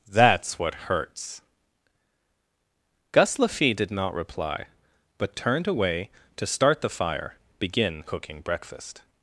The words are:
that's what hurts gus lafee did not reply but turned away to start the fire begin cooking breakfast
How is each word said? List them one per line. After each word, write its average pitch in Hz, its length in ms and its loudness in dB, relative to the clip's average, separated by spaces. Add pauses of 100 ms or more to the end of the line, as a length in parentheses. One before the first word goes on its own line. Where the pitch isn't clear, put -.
that's 104 520 4
what 85 180 -2
hurts - 680 -6 (1700)
gus - 260 6
lafee - 380 2
did 98 160 -2
not 95 240 -2
reply 80 520 -4 (520)
but - 160 -4
turned 151 320 -2
away 95 420 0 (280)
to 104 100 -4
start 147 340 2
the 113 80 -2
fire - 480 -4 (220)
begin 90 460 -2
cooking 78 380 -10
breakfast - 640 -8 (180)